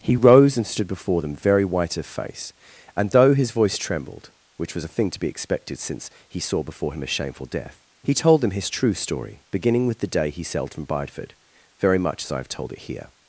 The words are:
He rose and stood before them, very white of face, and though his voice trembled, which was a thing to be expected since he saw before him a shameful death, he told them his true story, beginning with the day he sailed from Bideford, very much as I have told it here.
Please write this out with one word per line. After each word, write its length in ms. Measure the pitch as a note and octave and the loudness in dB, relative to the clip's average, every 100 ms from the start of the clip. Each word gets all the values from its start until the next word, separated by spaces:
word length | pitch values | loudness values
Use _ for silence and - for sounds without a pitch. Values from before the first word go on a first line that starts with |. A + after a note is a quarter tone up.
He 140 | - | 0
rose 420 | B2 A#2+ C3 C#3 B2 | 6 10 10 8 4
and 100 | G#2 | -2
stood 220 | - F#2+ | -4 -4
before 320 | F#2+ - F2 | -4 0 0
them, 160 | D2+ D2 | -2 -2
very 280 | G2 G2+ | 2 4
white 340 | G2 F2+ E2+ - | 2 0 -2 -4
of 80 | D2+ | -8
face, 480 | - - - - _ - - - - | -10 -10 -12 -16 _ -20 -20 -10 -4
and 140 | G#2 | 2
though 240 | B2 C3+ | 6 6
his 180 | C#3 A#2+ | 4 0
voice 240 | A#2 G#2 - | 2 0 0
trembled, 560 | - E2 C2+ - - _ _ - | -4 -6 -6 -16 -20 _ _ -10
which 180 | E2 | -8
was 100 | F2 | -6
a 100 | D#2+ | -6
thing 160 | - G2+ | -2 -2
to 100 | - | -2
be 80 | E2 | -6
expected 500 | - - - - C2+ | -6 -6 -6 -6 -10
since 320 | - - - - _ | -8 -8 -10 -16 _
he 120 | F2+ | -8
saw 220 | - F2+ | -4 -4
before 320 | C#2 - D2+ | -4 -8 -8
him 80 | D2+ | -6
a 60 | C#2 | -8
shameful 380 | - C#2 - C2+ | -6 -8 -10 -10
death, 380 | D#2+ - - _ _ | -10 -10 -20 _ _
he 120 | - | -4
told 260 | C3+ D#3+ D#3 | 2 4 4
them 120 | A#2 | 4
his 180 | F#2+ - | -2 -6
true 240 | - B2 | 0 0
story, 480 | F#2 - C#2+ G#1+ - _ | 0 -4 -6 -8 -16 _
beginning 340 | F#2+ A#2 A#2+ B2 | -2 0 2 0
with 120 | A2+ | -2
the 100 | G2 | -2
day 220 | F2 D#2 | -2 -2
he 140 | D#2 | -4
sailed 300 | D#2+ D#2+ C2+ | -6 -4 -6
from 120 | - D2 | -8 -6
Bideford, 480 | D2 C#2+ - - - _ _ _ _ | -6 -6 -10 -16 -18 _ _ _ _
very 200 | G2 F#2 | 2 2
much 260 | E2+ D2 | 0 -4
as 80 | - | -6
I 60 | C#2 | -8
have 100 | C2 | -8
told 240 | - B1 | -10 -10
it 80 | - | -12
here. 300 | - G#1+ - _ | -12 -12 -12 _